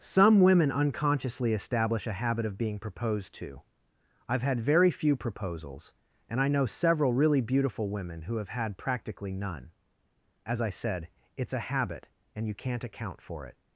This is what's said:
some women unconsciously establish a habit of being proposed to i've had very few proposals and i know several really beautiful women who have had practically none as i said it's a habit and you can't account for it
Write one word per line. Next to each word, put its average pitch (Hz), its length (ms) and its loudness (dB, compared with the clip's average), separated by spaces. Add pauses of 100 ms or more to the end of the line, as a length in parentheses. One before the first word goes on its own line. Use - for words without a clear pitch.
some 202 380 6
women 180 300 8
unconsciously 139 800 0
establish 113 540 0
a 107 60 -4
habit 117 300 -2
of 101 140 -4
being 107 220 -2
proposed 107 560 -4
to 69 260 -10 (640)
i've 123 140 -2
had 131 180 0
very 156 300 4
few 147 260 2
proposals 80 760 -8 (340)
and 120 140 -2
i 139 60 2
know 143 180 2
several 151 480 2
really 143 260 4
beautiful 127 480 0
women 90 360 -4
who 110 140 -4
have 104 120 -4
had 110 300 -6
practically 113 520 -6
none 92 420 -6 (680)
as 117 160 -2
i 110 120 -2
said 92 380 -4 (280)
it's - 160 -4
a 127 60 -2
habit 113 480 -4 (260)
and 110 140 -4
you 104 80 -4
can't 123 280 -6
account 107 380 -10
for 76 240 -10
it 60 120 -18 (180)